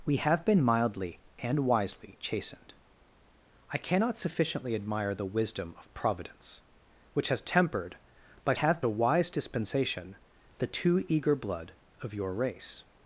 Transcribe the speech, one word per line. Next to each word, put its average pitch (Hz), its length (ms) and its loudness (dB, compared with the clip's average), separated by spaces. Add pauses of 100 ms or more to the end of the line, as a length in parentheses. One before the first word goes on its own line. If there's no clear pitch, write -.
We 143 140 2
have 160 260 2
been 202 200 6
mildly 110 580 2 (160)
and 131 220 0
wisely 110 600 0
chastened. - 540 -6 (960)
I 147 60 -4
cannot 214 400 0
sufficiently 135 560 -2
admire 104 400 -2
the 98 140 -4
wisdom 98 500 -2
of - 160 -20
Providence, - 680 -4 (520)
which - 160 0
has 127 120 0
tempered, 113 560 0 (460)
by 135 120 2
have 151 300 2
a 120 40 2
wise 120 400 2
dispensation, 110 840 -2 (440)
the 127 80 0
too 180 420 2
eager 147 260 2
blood 95 380 -6 (280)
of 104 120 -8
your 95 200 -2
race. - 520 -4 (200)